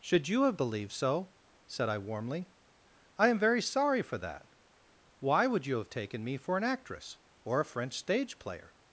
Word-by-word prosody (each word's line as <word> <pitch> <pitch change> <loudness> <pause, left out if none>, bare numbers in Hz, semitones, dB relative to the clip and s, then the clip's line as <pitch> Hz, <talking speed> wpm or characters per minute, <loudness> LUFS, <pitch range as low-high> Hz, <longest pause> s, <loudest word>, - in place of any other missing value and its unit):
'Should 175 -5 +3
you 240 +8 +3
have 265 -7 +4
believed 110 -8 -2
so?' 160 - -1 0.4
said 125 - -2
I 105 -1 -1
warmly; 115 - -6 0.7
'I 225 - +8
am 235 -3 +3
very 220 +2 +5
sorry 275 +3 +3
for - - -5
that. - - -11 0.6
Why, 235 - +4
would 200 - 0
you 130 -2 0
have 110 - -5
taken 110 +3 -7
me 130 +4 -4
for 180 +8 -2
an 190 - 0
actress, 260 +1 -4 0.2
or - - 0
a 155 - +3
French 125 -3 -5
stage 245 - -1
player?' - - -11
160 Hz, 190 wpm, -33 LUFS, -, 0.7 s, I